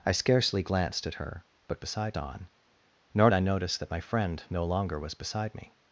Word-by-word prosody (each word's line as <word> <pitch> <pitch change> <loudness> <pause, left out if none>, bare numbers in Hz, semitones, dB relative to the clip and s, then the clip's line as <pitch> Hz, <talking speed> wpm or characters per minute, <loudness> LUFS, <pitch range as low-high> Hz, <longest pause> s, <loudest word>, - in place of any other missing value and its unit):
I 95 - +3
scarcely 110 -1 +4
glanced 90 -1 0
at - - -5
her, - - -9 0.2
but - - -5
beside 110 0 -4
on, 95 -2 -8 0.7
nor 105 +2 +8
I 95 - +5
notice 95 -1 +1
that 75 - -9
my 85 - -3
friend 95 -5 -2
no 85 -1 -2
longer 90 -3 -1
was 75 +1 -7
beside 110 0 -5
me. - - -15
95 Hz, 195 wpm, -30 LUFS, 85-105 Hz, 0.7 s, nor